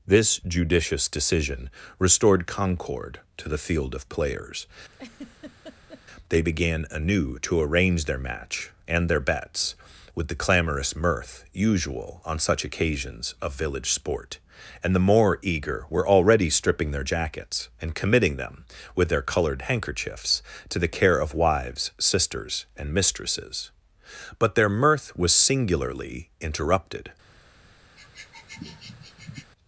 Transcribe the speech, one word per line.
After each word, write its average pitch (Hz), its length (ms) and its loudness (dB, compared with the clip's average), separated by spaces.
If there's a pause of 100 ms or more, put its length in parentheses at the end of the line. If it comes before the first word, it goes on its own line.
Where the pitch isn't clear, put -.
This 104 420 6
judicious 82 600 0
decision 71 600 -2 (300)
restored 95 480 6
concord 85 720 -4 (180)
to - 100 -12
the 73 120 -4
field 69 340 -2
of 65 160 -12
players; - 560 -6 (1600)
they 85 120 2
began 80 480 -2
anew 78 540 0
to 85 180 0
arrange 82 440 2
their 71 120 -4
match - 540 -10 (160)
and 85 200 0
their 80 120 2
bets, - 560 -4 (400)
with 78 140 -4
the 76 120 -6
clamorous 80 540 0
mirth 80 560 -2
usual 90 760 -2
on 80 140 -4
such - 240 0
occasions 67 760 -4
of 78 140 -6
village 71 380 -4
sport, - 480 -6 (420)
and 92 140 2
the 92 140 6
more 104 340 8
eager 76 460 -2
were 90 180 0
already 98 400 8
stripping 76 440 0
their 71 120 -4
jackets, - 640 -6 (140)
and 82 120 -6
committing 98 440 2
them, - 260 -12 (320)
with 87 140 2
their 73 120 0
coloured 76 400 0
handkerchiefs, - 800 -4 (280)
to - 100 -2
the 85 80 0
care 90 300 4
of 76 160 -2
wives, 73 680 0
sisters, - 640 -2 (140)
and 73 160 -6
mistresses. - 800 -2 (680)
But 110 180 2
their 107 140 6
mirth 139 480 2
was 87 160 2
singularly 65 960 0 (100)
interrupted. 82 720 -2 (2500)